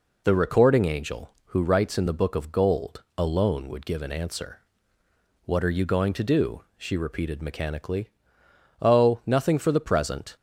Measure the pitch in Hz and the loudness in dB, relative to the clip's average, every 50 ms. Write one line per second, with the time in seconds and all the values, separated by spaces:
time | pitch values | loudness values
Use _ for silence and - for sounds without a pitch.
0 | _ _ _ _ _ 101 95 90 87 - - 117 117 135 135 127 98 80 76 71 | _ _ _ _ _ 2 4 4 2 2 4 6 6 6 6 4 2 0 -2 -4
1 | 73 - 62 58 - - _ _ _ _ - 92 85 80 92 95 107 - - - | -6 -8 -10 -10 -12 -18 _ _ _ _ -2 -2 2 2 2 2 2 0 -2 -2
2 | 92 90 82 80 95 92 - 85 76 78 - 95 95 98 87 - - - _ - | -2 -2 0 0 -2 0 0 -4 -6 -4 0 2 2 2 2 0 -2 -10 _ -20
3 | _ _ _ - 87 80 80 90 101 107 78 69 67 65 64 69 - - 85 78 | _ _ _ -2 -2 0 2 2 2 2 0 -2 -6 -8 -12 -10 -6 -6 -6 -6
4 | 73 67 69 80 85 85 - - - - - _ _ _ _ _ _ _ _ _ | -6 -6 -6 -6 -6 -6 -8 -10 -12 -12 -14 _ _ _ _ _ _ _ _ _
5 | _ _ _ _ _ _ _ _ _ - 87 87 82 87 85 90 95 90 95 92 | _ _ _ _ _ _ _ _ _ -2 0 2 2 2 0 0 0 0 0 0
6 | 95 98 98 - 110 110 151 156 95 58 55 - _ _ _ _ - - 98 87 | 0 0 -2 -2 0 0 2 2 2 0 -4 -10 _ _ _ _ -8 -6 -4 -4
7 | 80 78 - - 85 78 76 71 80 76 - - 80 76 76 76 - - 92 98 | -4 -6 -4 -6 -6 -6 -6 -8 -8 -10 -6 -6 -6 -6 -6 -8 -6 -4 -4 -4
8 | 107 _ _ _ _ _ _ _ _ _ _ _ _ _ _ _ - 113 120 120 | -4 _ _ _ _ _ _ _ _ _ _ _ _ _ _ _ 4 4 6 6
9 | 120 120 117 - _ 113 123 139 - - 160 143 - 160 143 151 151 - 92 78 | 6 4 2 0 _ 0 0 0 2 0 0 0 0 0 0 0 0 0 0 0
10 | 73 - 69 69 - - - _ | 0 -2 -6 -8 -10 -14 -18 _